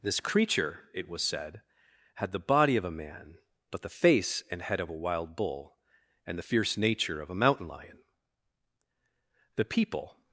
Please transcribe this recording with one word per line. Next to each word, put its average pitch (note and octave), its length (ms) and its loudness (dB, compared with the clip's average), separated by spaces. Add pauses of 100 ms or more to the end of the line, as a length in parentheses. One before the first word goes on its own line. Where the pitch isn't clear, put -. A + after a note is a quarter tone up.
This G2+ 160 0
creature, G3 600 2 (160)
it F2+ 120 -4
was E2+ 160 -6
said, D#2 380 -6 (540)
had F#2+ 160 -4
the G2 80 -4
body C#3 360 4
of F#2+ 100 2
a F2 60 -4
man, D2+ 460 -12 (320)
but - 140 -8
the F#2+ 60 -8
face - 600 4
and F2+ 140 -6
head G2 160 -2
of E2+ 100 -4
a D#2+ 140 -8
wild E2 320 -2
bull C#2+ 400 -4 (500)
and F2 140 -6
the - 140 -8
fierce A2 260 2
nature G#2 440 0
of D2+ 80 -12
a F2+ 60 -8
mountain A2 320 2
lion. - 320 -14 (1600)
The A2 80 2
people - 540 -2 (140)